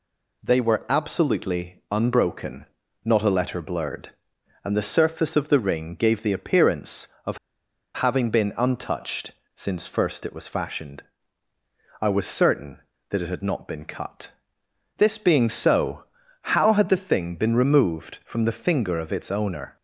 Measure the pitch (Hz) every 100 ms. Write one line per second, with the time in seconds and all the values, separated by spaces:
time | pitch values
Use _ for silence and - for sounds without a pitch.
0 | _ _ _ _ 113 127 117 110 - 143
1 | 151 - 151 101 98 90 87 - _ 107
2 | 120 120 92 - 78 65 - _ _ _
3 | 110 110 104 95 85 90 80 87 76 67
4 | - _ _ _ _ _ 101 101 - -
5 | 156 - 160 147 135 139 98 82 80 87
6 | 113 113 110 95 - 185 135 80 - -
7 | - _ - - _ _ _ _ _ -
8 | 127 131 120 113 101 - 123 123 - 73
9 | - - - _ _ - - 90 - -
10 | 90 - - 78 - 95 85 - 73 71
11 | _ _ _ _ _ _ _ _ _ -
12 | 107 98 - - 170 117 71 69 _ _
13 | _ 98 85 85 101 90 - 78 78 -
14 | - _ - _ _ _ _ _ _ -
15 | 214 - 185 151 117 - 165 107 71 73
16 | _ _ _ _ - 165 208 208 202 185
17 | - 110 85 85 113 117 135 143 98 82
18 | - - - 117 113 - - 156 92 82
19 | 80 95 - 101 104 82 67 _